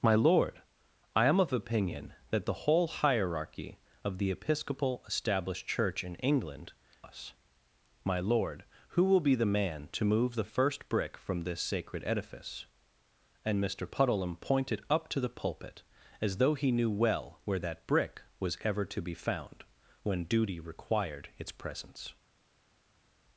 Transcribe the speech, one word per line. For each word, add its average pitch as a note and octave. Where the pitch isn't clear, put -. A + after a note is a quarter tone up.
My A2+
lord, B2
I A2+
am E3+
of F3
opinion G2+
that G#2
the -
whole E3
hierarchy F2+
of F#2+
the F#2+
Episcopal C3
Established F#2+
Church -
in F2+
England E2+
us. -
My F#2
lord, F#2
who F3
will F#3+
be C#3+
the A2+
man F#2
to -
move A2+
the A2
first -
brick F2
from F2+
this E2+
sacred F2
edifice?" -
And G#2
Mister F#2+
Puddleham G2+
pointed C3
up D#3+
to C#3
the B2
pulpit -
as G2
though C3+
he C3
knew A#2+
well G2+
where F#2+
that E2+
brick C#3
was F2+
ever G2+
to -
be F2
found -
when F2+
duty G2
required E2
its -
presence. -